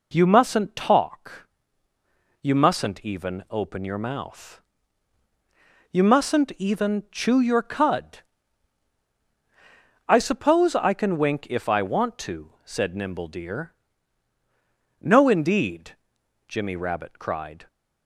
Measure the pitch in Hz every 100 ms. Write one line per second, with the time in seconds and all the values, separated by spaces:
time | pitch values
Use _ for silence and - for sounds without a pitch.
0 | _ 160 180 214 247 226 208 - - 185
1 | 82 - - - _ _ _ _ _ _
2 | _ _ _ _ 143 135 151 - 110 92
3 | 110 95 92 92 - 110 95 98 95 101
4 | 113 135 - - - - _ _ _ _
5 | _ _ _ _ _ _ _ _ _ 180
6 | 196 262 - 302 277 - 196 208 208 208
7 | - - - 254 240 233 - - 302 156
8 | - - _ _ _ _ _ _ _ _
9 | _ _ _ _ _ _ - _ _ _
10 | - 233 - 254 - 330 349 - 190 196
11 | 202 165 147 143 - 120 - 104 98 156
12 | 240 - - 82 78 _ - - 98 95
13 | 98 90 82 85 85 113 165 _ _ _
14 | _ _ _ _ _ _ _ _ _ _
15 | 143 240 277 190 151 202 110 85 - -
16 | _ _ _ _ _ 110 101 90 87 85
17 | 82 _ - 80 78 82 - _ _ _